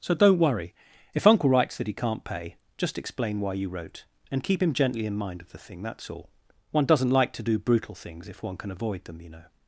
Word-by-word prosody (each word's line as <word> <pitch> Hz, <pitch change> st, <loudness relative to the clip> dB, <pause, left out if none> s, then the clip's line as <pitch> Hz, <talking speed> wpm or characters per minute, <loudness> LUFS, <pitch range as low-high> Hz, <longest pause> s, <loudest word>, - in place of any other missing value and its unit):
So 175 Hz, -, 0 dB
don't 190 Hz, +1 st, +7 dB
worry. 120 Hz, -, +1 dB, 0.4 s
If -, -, +4 dB
uncle 210 Hz, -10 st, +7 dB
writes 130 Hz, -1 st, +3 dB
that -, -, -5 dB
he 105 Hz, -, -3 dB
can't 110 Hz, +1 st, -3 dB
pay, 85 Hz, -1 st, -8 dB, 0.2 s
just -, -, -3 dB
explain 105 Hz, -4 st, -4 dB
why 100 Hz, -1 st, -2 dB
you 95 Hz, -1 st, -3 dB
wrote, 85 Hz, -2 st, -10 dB, 0.3 s
and 135 Hz, -1 st, -2 dB
keep 190 Hz, -1 st, 0 dB
him 165 Hz, -5 st, +3 dB
gently 125 Hz, -5 st, +1 dB
in 105 Hz, -1 st, -4 dB
mind 95 Hz, -4 st, -5 dB
of 85 Hz, -, -19 dB
the -, -, -14 dB
thing, 90 Hz, -2 st, -15 dB
that's 115 Hz, -, -8 dB
all. -, -, -12 dB, 0.4 s
One 150 Hz, -2 st, +3 dB
doesn't 130 Hz, -5 st, +4 dB
like 130 Hz, -2 st, +4 dB
to -, -, -8 dB
do 110 Hz, -2 st, +1 dB
brutal 120 Hz, -2 st, +1 dB
things 85 Hz, +1 st, -13 dB
if -, -, -14 dB
one 95 Hz, -, -7 dB
can 100 Hz, -, -8 dB
avoid 95 Hz, -1 st, -5 dB
them, 85 Hz, 0 st, -13 dB
you 85 Hz, -, -16 dB
know. 80 Hz, 0 st, -17 dB
110 Hz, 250 wpm, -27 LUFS, 90-135 Hz, 0.4 s, don't